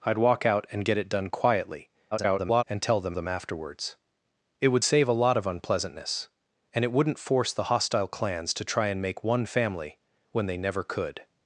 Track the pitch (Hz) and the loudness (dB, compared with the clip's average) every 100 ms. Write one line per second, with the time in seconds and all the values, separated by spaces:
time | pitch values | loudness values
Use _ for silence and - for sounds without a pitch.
0 | - 110 120 123 117 104 - 104 101 104 | 0 4 4 4 4 2 0 -4 0 0
1 | 98 101 95 - 127 104 90 76 - _ | 0 -2 -2 0 2 2 -2 -10 -14 _
2 | _ 107 101 98 92 117 - 104 - 107 | _ -2 0 0 2 2 2 -4 0 0
3 | 90 87 85 90 - 82 78 73 - - | 0 -4 -4 -6 -6 -8 -8 -10 -12 -12
4 | _ _ _ _ _ _ 135 123 - 151 | _ _ _ _ _ _ 2 4 4 4
5 | 127 117 123 120 98 87 - 95 92 80 | 4 4 4 2 0 -6 -2 -2 -2 -8
6 | - - - _ _ _ _ 117 120 123 | -8 -8 -10 _ _ _ _ -2 2 2
7 | 147 - - 131 113 - 98 117 - 113 | 2 -2 0 0 2 -2 0 0 2 0
8 | 98 - 107 85 82 - 104 - 104 95 | -2 -2 -4 -2 -4 -6 -2 0 0 -2
9 | 95 92 107 123 110 123 113 90 76 - | -4 -4 0 0 0 0 0 -2 -8 -12
10 | _ _ _ 113 101 90 95 95 - - | _ _ _ -2 -2 -2 -2 -2 -4 -4
11 | 80 - - _ | -4 -6 -20 _